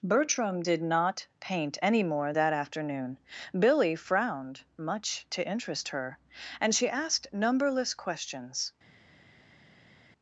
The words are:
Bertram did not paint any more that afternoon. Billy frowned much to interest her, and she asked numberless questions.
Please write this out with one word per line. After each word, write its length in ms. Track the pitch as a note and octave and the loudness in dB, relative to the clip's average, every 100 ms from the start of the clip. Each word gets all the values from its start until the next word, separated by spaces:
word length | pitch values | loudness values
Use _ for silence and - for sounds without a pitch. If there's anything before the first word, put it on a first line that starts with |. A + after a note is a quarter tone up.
Bertram 600 | F3+ A3+ D4+ - G#3 F3+ | 4 2 4 0 0 0
did 200 | F3 E3 | 2 2
not 460 | E3 E3 F3 - - _ | 4 4 2 -2 -14 _
paint 360 | - F#3 D3 - | -4 -2 -2 0
any 220 | G3 A3+ | 2 4
more 280 | F3+ D3 C#3+ | 2 0 2
that 220 | D#3 D#3 | 4 4
afternoon. 680 | D3+ C#3+ D#3 D3+ C#3 B2+ C3 _ - - F#3 | 2 -2 -4 -4 -4 -4 -8 _ -16 -6 4
Billy 380 | A3 D4+ E3+ E3 | 6 6 4 0
frowned 680 | - F#3 A#3+ C#3+ C3 C3+ _ - | 0 2 2 -4 -8 -12 _ -8
much 500 | D#3+ G#3 - - - | -4 -4 -4 -8 -6
to 180 | - - | -4 -2
interest 400 | G#3+ - C#3+ - | -4 -4 -6 -4
her, 300 | C#3+ B2+ C3+ _ - - - | -6 -6 -10 _ -18 -16 0
and 160 | A3 G#3+ | 2 2
she 140 | B3 | 2
asked 420 | B3+ D#4 - - | 0 -2 -2 -2
numberless 640 | G3+ A3+ C4 C#4+ C4 B3+ | -2 2 2 2 0 -2
questions. 800 | - - D#3+ - C3+ B2 B2+ - _ - - - - - - - - - - - - - _ | -4 -6 -6 -8 -10 -8 -6 -6 _ -20 -20 -20 -20 -20 -20 -20 -20 -20 -20 -20 -20 -20 _